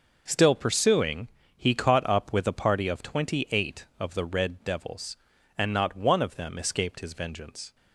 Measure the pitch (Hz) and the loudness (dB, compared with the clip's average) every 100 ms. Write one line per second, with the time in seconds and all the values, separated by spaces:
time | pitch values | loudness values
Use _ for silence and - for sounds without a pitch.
0 | _ _ - - 160 127 - - 220 196 | _ _ -10 4 4 6 -2 2 4 4
1 | 82 78 117 _ _ _ 123 120 - 127 | 2 -4 -10 _ _ _ 0 2 4 4
2 | - 101 - 101 95 - 113 101 95 87 | 4 0 2 0 0 0 0 2 0 -4
3 | - 147 156 147 - 107 87 - - _ | -4 -6 -2 -4 0 -2 -2 -10 -20 _
4 | 90 95 85 90 92 87 - 87 - - | -6 -4 -2 -2 -2 -4 -6 -6 -8 -12
5 | - - _ _ _ - 104 101 98 95 | -12 -14 _ _ _ -4 -2 0 0 0
6 | 107 180 120 - 82 87 - - 90 - | 2 2 0 -6 -10 -6 -4 -2 -4 -6
7 | 85 80 85 78 76 - - _ _ | -14 -8 -10 -8 -14 -16 -18 _ _